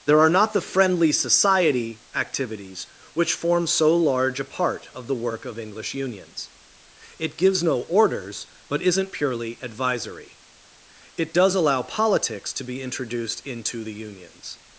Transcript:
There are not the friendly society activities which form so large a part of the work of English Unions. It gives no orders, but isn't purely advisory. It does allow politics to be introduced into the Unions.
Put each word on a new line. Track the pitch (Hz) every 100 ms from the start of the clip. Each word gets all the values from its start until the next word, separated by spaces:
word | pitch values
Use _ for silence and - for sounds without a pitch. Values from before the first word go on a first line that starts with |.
There | - 151
are | 160
not | 180 214
the | 196
friendly | - 185 185 180 165
society | - 123 - 202 190 170 127 113 110 -
activities | 139 127 - 123 107 95 92 - - -
which | 156 170
form | - 170 170 170
so | - 156
large | 170 156 127 131 127
a |
part | 131 - 165 98 -
of | 135 120
the |
work | 127 117 113
of | 127 110
English | 107 104 104
Unions. | 139 135 101 82 - - - - - - - - -
It | 156 -
gives | 190 185
no | 170 131
orders, | 120 185 208 117 95 - - - -
but | 147
isn't | 185 180 190
purely | - 143 120 117 120
advisory. | 127 107 127 123 107 85 76 - - - - - - - - -
It | 160
does | 175 190
allow | 185 156 131
politics | 127 - 220 190 - 104 -
to | -
be | 120 127
introduced | 131 - 120 120 113 -
into | 143 117 113 117
the | 110
Unions. | 104 107 98 90 - - - -